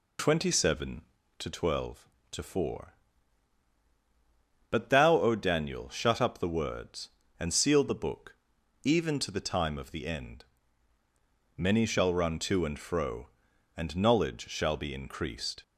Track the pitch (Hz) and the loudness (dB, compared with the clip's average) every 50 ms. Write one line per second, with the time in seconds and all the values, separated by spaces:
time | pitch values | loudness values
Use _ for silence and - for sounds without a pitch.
0 | _ _ _ - - 147 156 165 - 180 165 - - 85 76 69 69 65 60 71 | _ _ _ -2 2 2 2 2 2 0 0 2 2 2 2 0 -4 -8 -8 -12
1 | - _ _ _ _ _ _ _ - - - - - 85 73 65 64 60 60 - | -14 _ _ _ _ _ _ _ -10 -10 -6 -2 0 0 0 0 -2 -6 -10 -16
2 | - _ _ _ _ _ - - 85 - - 95 82 65 58 - - - _ _ | -20 _ _ _ _ _ -12 -12 -12 -6 -4 -4 -2 -2 -4 -8 -12 -18 _ _
3 | _ _ _ _ _ _ _ _ _ _ _ _ _ _ _ _ _ _ _ _ | _ _ _ _ _ _ _ _ _ _ _ _ _ _ _ _ _ _ _ _
4 | _ _ _ _ _ _ _ _ _ _ _ _ _ _ - 117 110 - 135 135 | _ _ _ _ _ _ _ _ _ _ _ _ _ _ -2 -2 0 4 6 6
5 | 147 165 165 - 87 113 117 104 92 92 85 80 76 69 65 60 60 - - - | 8 8 6 6 4 2 2 2 0 0 0 0 0 -4 -6 -10 -10 -10 -10 0
6 | - 120 113 - 127 110 - - - 87 82 82 76 65 58 58 58 - - - | 2 2 2 4 0 -2 0 -4 -4 -2 -2 -2 -2 -2 -4 -8 -12 -14 -16 -16
7 | - - _ _ _ _ _ _ 82 85 - - - 143 147 143 135 - 110 - | -16 -16 _ _ _ _ _ _ -6 -2 0 2 4 6 6 4 4 4 -2 -2
8 | - 73 - - - - - _ _ _ _ _ _ _ _ _ - 127 156 170 | -2 -6 -6 -6 -14 -20 -20 _ _ _ _ _ _ _ _ _ 0 2 2 2
9 | 165 165 147 135 - - 90 98 - - - 92 82 78 73 71 67 - - 78 | 2 0 -2 -2 -4 -4 -6 -6 -6 -2 0 0 0 0 -2 -6 -8 -8 -10 -8
10 | 64 78 82 73 64 58 57 60 - _ _ _ _ _ _ _ _ _ _ _ | -6 -4 -6 -6 -8 -12 -16 -18 -20 _ _ _ _ _ _ _ _ _ _ _
11 | _ _ _ _ _ _ _ _ _ _ _ - 85 92 107 113 113 110 - 107 | _ _ _ _ _ _ _ _ _ _ _ -2 2 2 4 4 2 2 2 2
12 | 92 92 87 90 85 82 80 80 - - 101 92 82 76 73 - - - 87 82 | 2 4 4 2 0 0 -2 -4 -2 0 2 2 2 0 -4 -6 -6 -4 -2 -2
13 | 73 65 58 58 60 _ _ _ _ _ _ _ _ _ _ - 82 76 73 90 | 0 -2 -4 -8 -12 _ _ _ _ _ _ _ _ _ _ -6 -6 -4 -2 2
14 | 98 117 120 107 82 67 58 57 - - - - 85 78 78 67 76 73 65 67 | 4 4 4 4 2 -2 -4 -10 -14 -12 -6 -2 -2 -2 -2 -2 -4 -8 -8 -8
15 | 67 67 - - - 71 57 - - - - - - _ _ | -10 -12 -8 -6 -6 -6 -6 -8 -10 -10 -10 -12 -18 _ _